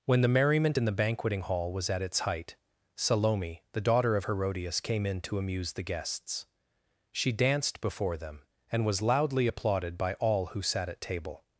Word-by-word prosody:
When 125 -1 +5
the 125 - +6
merriment 145 +3 +5
in 125 - +3
the 110 - +2
banqueting 105 -1 0
hall 90 -1 -2
was 95 -1 -2
at 95 -1 -1
its 95 0 +1
height, - - -4 0.4
Salome, 105 -7 +1
the 110 - -2
daughter 115 +1 +4
of 100 - -1
Herodias, 95 -4 -1
came 105 -3 -1
in 95 -2 -3
to 100 +4 -4
amuse 95 -4 -3
the - - -6
guests. - - -4 0.7
She 130 - +1
danced 135 +5 +2
before 85 - -2
them 75 -2 -11 0.3
and 115 -1 +1
was 105 -2 +1
loudly 130 +2 +3
applauded 95 -7 -1
by 95 0 -1
all 105 -5 +1
who 100 - -6
sat 90 0 0
at - - -10
table. 90 -4 -7
100 Hz, 185 wpm, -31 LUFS, 90-115 Hz, 0.7 s, the